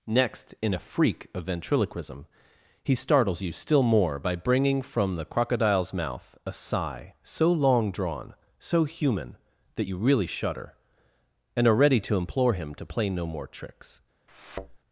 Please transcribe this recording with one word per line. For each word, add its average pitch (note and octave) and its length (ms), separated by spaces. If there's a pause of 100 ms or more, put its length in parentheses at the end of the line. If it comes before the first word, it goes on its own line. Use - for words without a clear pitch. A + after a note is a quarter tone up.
Next, A#2 540
in G#2+ 120
a F2+ 60
freak - 540
of F2+ 120
ventriloquism, E2+ 800 (580)
he C3+ 120
startles A#2 500
you F2 100
still C#3+ 300
more G2 380
by F2+ 160
bringing C3+ 480
from G2 320
the D#2+ 100
crocodile's G#2+ 680
mouth D2+ 540
a F#2+ 80
sigh, D#2 720
so E3 280
long B2+ 400
drawn, D#2 440 (240)
so E3 240
human, A2+ 540 (360)
that F#2+ 160
you F#2 100
really A2 300
shudder, - 480 (800)
and A#2+ 120
are A2 80
ready C3+ 260
to G#2+ 160
implore A#2+ 360
him D#2 220
to E2+ 100
play G#2 240
no F2 160
more D#2 220
tricks. - 540 (920)